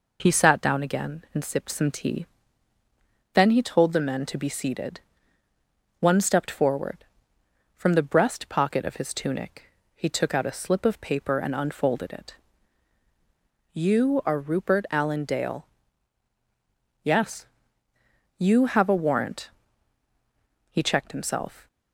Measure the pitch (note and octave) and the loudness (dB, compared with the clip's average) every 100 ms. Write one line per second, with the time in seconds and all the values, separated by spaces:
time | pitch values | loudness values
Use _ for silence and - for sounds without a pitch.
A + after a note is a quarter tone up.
0 | _ _ F3+ - E3 D3 C#3 C#3 C#3+ C3+ | _ _ 2 6 6 6 0 -2 -4 -6
1 | C#3+ D#3 _ D3 - C#3 - - D3 - | -6 -10 _ -8 -4 -6 -6 -2 -2 -2
2 | - - E3+ _ _ _ _ _ _ _ | -6 -6 -10 _ _ _ _ _ _ _
3 | _ _ _ - G3+ A#3 A#3+ - E3+ E3 | _ _ _ 4 4 4 2 4 4 2
4 | C#3+ C3 C3+ D3 C#3 - C#3 B2+ - - | -2 -4 -6 -6 -6 -4 -6 -6 -8 -12
5 | _ _ _ _ _ _ _ _ _ _ | _ _ _ _ _ _ _ _ _ _
6 | F3 F#3 - F#3 - - C#3+ C#3 G1+ - | 2 4 2 0 0 0 0 0 -8 -12
7 | _ _ _ _ _ _ _ _ F3+ E3+ | _ _ _ _ _ _ _ _ 2 2
8 | C#3+ D#3+ A3+ - - - C#3+ - - - | 4 4 2 -2 -6 -2 0 -2 -4 -8
9 | C3+ - C#3+ C3 - - _ _ _ _ | -8 -6 -6 -6 -8 -16 _ _ _ _
10 | E3 - E3 C#3 - - - F#3 A3+ - | -4 -2 0 0 -2 -8 -4 0 0 -2
11 | - C#3 - C3+ D3+ C3+ C#3+ - C#3 A#2+ | -6 -4 -2 -2 -2 -4 -6 0 -2 0
12 | F2 - - - _ _ _ _ _ _ | -8 -12 -16 -20 _ _ _ _ _ _
13 | _ _ _ _ _ _ _ E3 F3 G#3+ | _ _ _ _ _ _ _ -4 0 2
14 | C4 C#4 - D3+ C#3+ E3+ - G3 - D3+ | 2 0 0 -4 -2 -4 0 0 0 -2
15 | D3+ D3+ D3 C3 B2 A#2+ - _ _ _ | 0 -2 -4 -4 -4 -8 -14 _ _ _
16 | _ _ _ _ _ _ _ _ _ _ | _ _ _ _ _ _ _ _ _ _
17 | D3+ E3 - - - _ _ _ _ _ | 0 2 0 -8 -20 _ _ _ _ _
18 | _ _ _ _ F3+ A#3 B3+ A3+ F#3+ F#3+ | _ _ _ _ 2 4 4 2 2 2
19 | D#3 B2 A2+ - - _ _ _ _ _ | 2 0 -2 -8 -18 _ _ _ _ _
20 | _ _ _ _ _ _ _ - - D3 | _ _ _ _ _ _ _ -4 0 -2
21 | - C#3 - C#3+ - - _ _ _ | -2 -10 -6 -6 -8 -14 _ _ _